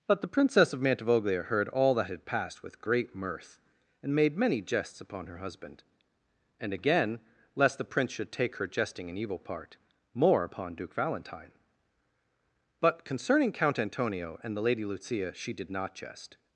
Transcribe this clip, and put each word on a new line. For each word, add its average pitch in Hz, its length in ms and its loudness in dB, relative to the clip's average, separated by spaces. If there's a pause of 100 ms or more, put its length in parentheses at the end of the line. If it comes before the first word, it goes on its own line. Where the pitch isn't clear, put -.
But 196 140 4
the 190 60 -4
Princess 240 460 4
of 131 80 -4
Mantivoglia 113 600 2
heard 104 260 0
all 135 260 4
that 107 120 0
had 92 180 -10
passed 101 380 -4
with - 180 -16
great 117 340 0
mirth, 92 440 -8 (440)
and 139 120 -2
made 151 220 2
many 190 240 0
jests - 380 -4
upon 95 280 -10
her 85 100 -12
husband; 85 460 -10 (760)
and 101 140 -4
again, 117 460 2 (360)
lest 139 220 4
the 123 80 -4
Prince 131 260 0
should - 200 -6
take 123 240 -2
her 101 100 -2
jesting 95 440 -4
in 87 80 -8
evil 101 200 -4
part, - 400 -10 (380)
more 131 280 6
upon 87 300 -6
Duke 87 220 -10
Valentine. 101 560 -4 (1300)
But 165 260 2
concerning 247 460 2
Count 151 260 2
Antonio 98 640 -2
and 110 160 -4
the 107 40 -2
Lady 113 240 2
Lucia 98 500 -4
she - 180 -8
did 92 160 -8
not 95 240 -4
jest. - 440 -14 (180)